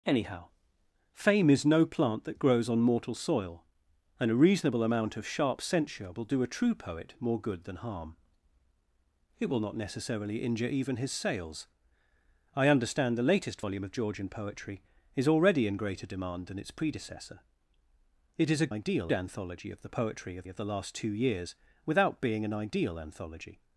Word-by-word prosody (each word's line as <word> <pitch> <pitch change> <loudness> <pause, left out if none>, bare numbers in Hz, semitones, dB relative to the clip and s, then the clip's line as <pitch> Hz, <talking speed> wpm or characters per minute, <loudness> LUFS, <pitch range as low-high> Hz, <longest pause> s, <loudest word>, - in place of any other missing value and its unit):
Anyhow, - - -1 0.6
"fame 205 -6 +5
is 140 0 +6
no 155 +2 +7
plant 155 -9 0
that - - -9
grows 125 -4 +4
on 115 -1 +3
mortal 120 0 +2
soil," 85 -6 -3 0.5
and 120 -3 +2
a - - +3
reasonable 150 -5 +5
amount 110 -1 0
of 110 - -8
sharp 140 -6 -1
censure 145 - -2
will 115 +5 -8
do 135 +1 0
a 125 - +1
true 240 - +1
poet 85 - -11
more 115 -2 -1
good 95 -7 -6
than 95 - -10
harm. 85 -9 -10 1.2
It - - 0
will - - 0
not 105 0 -5
necessarily 105 +1 -5
injure 120 -1 -1
even 135 -2 -2
his 135 +2 -3
sales. 80 - -4 0.9
I 135 0 +4
understand 130 -2 +4
the 120 +9 +4
latest 165 - -1
volume 100 -1 -5
of 100 - -9
Georgian 105 -2 -4
Poetry 100 -1 -10 0.3
is 135 +1 0
already 155 - +6
in 100 - -2
greater 100 -2 -5
demand 90 -3 -7
than 95 0 -9
its - - -11
predecessor. 155 -2 -7 1.0
It 165 -1 +3
is 160 0 +3
a 160 -8 +1
ideal 105 -4 -2
anthology 90 -1 -4
of - - -17
the - - -14
poetry 110 -6 -5
of 90 0 -13
of 95 - -15
the 110 - -6
last 100 -2 -6
two 110 -2 -3
years 105 -7 -1 0.3
without 190 +5 +3
being 110 -4 -1
an 105 0 -3
ideal 105 -5 -2
anthology. 80 +1 -13
115 Hz, 175 wpm, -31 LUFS, 100-135 Hz, 1.2 s, no